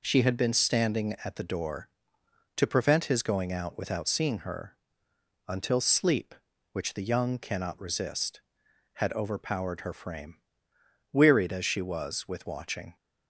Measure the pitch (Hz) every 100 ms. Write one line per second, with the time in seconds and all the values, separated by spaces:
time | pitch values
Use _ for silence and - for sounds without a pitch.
0 | - 135 123 120 120 117 - 120 113 110
1 | 107 - - - 90 87 80 73 - _
2 | _ _ _ _ _ - 131 131 143 156
3 | - 120 - 101 90 90 87 - 95 87
4 | 85 - 156 107 92 85 85 _ _ _
5 | _ _ _ _ - 95 - 127 - -
6 | 180 139 - - _ _ _ 98 - -
7 | 98 120 123 123 - 95 90 82 92 -
8 | 90 - - - _ _ _ _ _ -
9 | 110 - 104 101 - 95 92 85 92 -
10 | 92 80 76 - _ _ _ _ _ _
11 | _ 135 151 127 90 92 - - 92 85
12 | 73 - - 90 - 71 73 - 85 -
13 | _ _